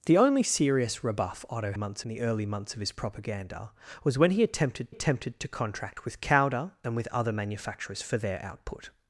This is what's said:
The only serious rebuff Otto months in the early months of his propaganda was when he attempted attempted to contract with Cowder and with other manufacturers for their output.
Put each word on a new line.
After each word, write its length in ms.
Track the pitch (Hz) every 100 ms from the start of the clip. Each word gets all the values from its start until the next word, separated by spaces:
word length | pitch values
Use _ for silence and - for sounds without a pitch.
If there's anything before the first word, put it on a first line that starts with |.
| -
The 100 | 175
only 240 | 269 277
serious 640 | - - 143 135 117 -
rebuff 420 | 120 104 95 - -
Otto 260 | 117 104 101
months 260 | 104 101
in 60 | 120
the 120 | 110
early 260 | 117 110 104
months 260 | 104 98
of 80 | 110
his 100 | 101
propaganda 800 | - 110 - 107 101 92 - 110 _ - -
was 140 | 147 127
when 140 | 170
he 120 | 196
attempted 520 | 226 - 139 - 123
attempted 520 | - - 131 127 -
to 80 | -
contract 560 | - 113 101 101 -
with 160 | - -
Cowder 500 | - 143 139 123 175 _
and 100 | 123
with 140 | 117 113
other 240 | 117 117
manufacturers 680 | 107 104 104 - - - 98
for 160 | - 117
their 240 | 104 92
output. 460 | 95 - - - - _